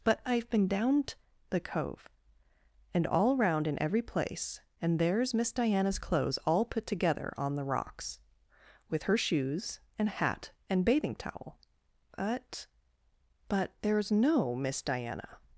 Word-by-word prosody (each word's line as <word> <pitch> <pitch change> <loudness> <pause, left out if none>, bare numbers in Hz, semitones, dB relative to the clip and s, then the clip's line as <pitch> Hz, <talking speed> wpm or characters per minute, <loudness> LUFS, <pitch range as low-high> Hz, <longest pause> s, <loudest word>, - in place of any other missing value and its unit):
"But 225 -1 +4
I've 240 -2 0
been 210 -5 +4
down 245 +9 +3
t» - - -9 0.4
the - - +2
cove, - - -5 0.8
and 175 -3 +3
all 245 +10 +4
round 160 -9 +3
in 150 - -1
every 180 +10 +2
place, 235 - -4 0.2
and 165 -1 +2
there's 205 +10 +2
Miss 230 +1 +2
Diana's 195 -6 +2
clothes 160 -6 0
all 170 +8 +4
put 225 -1 -5
together 175 -7 0
on 140 0 -1
the 145 - -3
rocks, 135 -2 -4 0.7
with 155 -1 -2
her 200 +2 +4
shoes 160 - 0 0.2
and 215 0 +2
hat 195 - -2 0.2
and 185 -2 +2
bathing 270 +6 +3
towel, - - -11 0.6
but, 245 +6 -4 0.8
but 195 -3 0
there's 210 -1 +1
no 230 - +4
Miss 135 +1 -2
Diana!" 125 -4 -5
195 Hz, 145 wpm, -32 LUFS, 160-230 Hz, 0.8 s, But